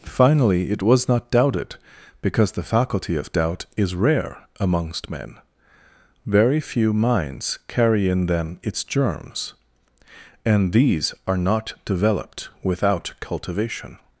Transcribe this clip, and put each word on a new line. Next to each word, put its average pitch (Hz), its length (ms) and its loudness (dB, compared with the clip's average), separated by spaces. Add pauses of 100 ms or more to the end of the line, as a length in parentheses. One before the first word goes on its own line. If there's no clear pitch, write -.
Finally, 127 680 2
it 101 120 -2
was 123 240 4
not 120 240 -2
doubted 120 440 0 (460)
because 104 300 2
the - 120 -6
faculty 113 520 0
of 71 160 -4
doubt 82 340 -2 (120)
is 90 180 0
rare 101 520 -2 (120)
amongst 85 500 -2
men; 65 280 -10 (880)
very 113 340 2
few 110 340 0
minds 107 760 -2
carry 110 420 2
in 90 180 2
them 85 360 -2
its - 200 -6
germs - 680 -4 (920)
and 101 280 2
these 107 400 2 (140)
are 95 100 0
not 101 360 -2 (120)
developed 98 640 -2 (140)
without 92 560 -2
cultivation. 90 800 -6 (200)